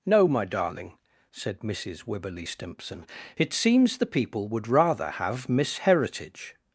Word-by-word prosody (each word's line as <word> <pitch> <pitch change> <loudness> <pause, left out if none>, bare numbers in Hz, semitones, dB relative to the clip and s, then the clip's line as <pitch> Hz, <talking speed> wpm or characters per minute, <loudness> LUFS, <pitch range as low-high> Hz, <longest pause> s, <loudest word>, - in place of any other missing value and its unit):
"No, 205 -1 +6
my 125 - 0
darling," 95 - -5 0.3
said - - -8
Missus - - -7
Wibberley 85 -4 -8
Stimpson, - - -10 0.3
"it 160 -1 0
seems 250 +2 +5
the 240 - +1
people 120 - -3
would 115 +1 -5
rather 155 +5 +3
have 130 +4 -5
Miss 135 +3 +1
Heritage." 185 -3 0
145 Hz, 140 wpm, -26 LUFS, 115-190 Hz, 0.3 s, No